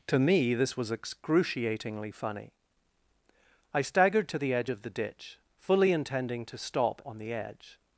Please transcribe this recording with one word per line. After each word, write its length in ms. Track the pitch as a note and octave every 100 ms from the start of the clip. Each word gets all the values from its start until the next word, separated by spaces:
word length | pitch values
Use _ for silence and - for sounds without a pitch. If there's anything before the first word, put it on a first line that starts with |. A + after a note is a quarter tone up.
| -
To 120 | C3+
me 340 | C#3 F#3+ A#2+
this 240 | A#2 B2+ -
was 140 | A2
excruciatingly 1200 | A2+ - - - D#3+ - - A#2 A2 A#2 G#2+ G#2+
funny. 420 | - A2+ G#2 G#2+ _ _ _ _ _ _ _ _ _ _ _ _
I 80 | D3
staggered 460 | C3+ F#3+ F#3+ G#3+ F3+
to 100 | D3+
the 140 | C3+
edge 180 | B2 A#2+
of 140 | A2
the 60 | -
ditch, 500 | F#2+ G#2+ - - - _ _
fully 320 | - G3 F#3+
intending 540 | E3 C3+ C3+ B2+ A#2+ A#2
to 100 | -
stop 440 | - D3 A#2 -
on 140 | - G#2+
the 140 | A2
edge. 460 | A#2 G#2+ A2 - - _